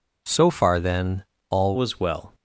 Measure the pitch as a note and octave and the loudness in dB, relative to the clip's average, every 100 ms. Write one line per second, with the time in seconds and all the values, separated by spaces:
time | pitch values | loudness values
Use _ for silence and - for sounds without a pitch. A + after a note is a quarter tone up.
0 | _ _ - - E3+ - F#2 F2 F2+ F2+ | _ _ -6 2 2 4 2 2 0 -2
1 | F#2 F#2+ - _ _ F#2+ G2 G2 A#2+ - | -2 -4 -8 _ _ -2 0 0 -4 -4
2 | F2+ D#2 - _ | -4 -4 -10 _